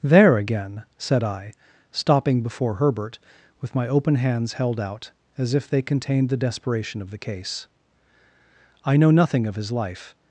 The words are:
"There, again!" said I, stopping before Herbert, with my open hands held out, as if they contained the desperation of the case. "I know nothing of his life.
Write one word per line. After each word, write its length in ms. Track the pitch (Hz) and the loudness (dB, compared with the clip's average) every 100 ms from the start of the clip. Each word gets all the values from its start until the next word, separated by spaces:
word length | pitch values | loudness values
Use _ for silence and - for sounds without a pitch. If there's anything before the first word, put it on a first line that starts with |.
"There, 320 | 139 175 208 | 6 8 8
again!" 480 | 113 101 110 98 101 - _ | 4 0 -4 -6 -14 -18 _
said 260 | - 127 | 0 0
I, 300 | 110 98 101 - _ _ _ | 0 -6 -12 -20 _ _ _
stopping 500 | - - 139 139 127 | -6 2 2 4 0
before 340 | 113 - 120 | -2 -4 -4
Herbert, 440 | 98 147 110 107 - _ _ _ _ | 2 0 0 -8 -12 _ _ _ _
with 140 | 127 | -6
my 120 | 131 120 | -4 0
open 280 | 139 156 | 0 2
hands 380 | 139 131 120 117 | 0 0 -2 -4
held 260 | - 123 110 | -4 -4 -2
out, 320 | 101 104 - _ _ - | -6 -8 -16 _ _ -6
as 160 | 123 | -2
if 160 | 135 - | -2 0
they 140 | 139 | -4
contained 460 | 131 139 - 135 127 | 0 -4 0 0 0
the 140 | 131 | 0
desperation 600 | 123 - - 117 104 107 | -2 -4 -4 -4 -4 -10
of 80 | 95 | -12
the 80 | 104 | -12
case. 480 | - 95 92 - - _ _ _ _ _ _ _ _ _ _ _ | -10 -10 -10 -12 -16 _ _ _ _ _ _ _ _ _ _ _
"I 140 | 143 143 | 0 4
know 140 | 156 | 6
nothing 340 | 160 170 131 | 6 4 0
of 120 | 110 104 | -2 -6
his 140 | 104 | -6
life. 440 | 120 98 92 - _ _ | -6 -6 -10 -18 _ _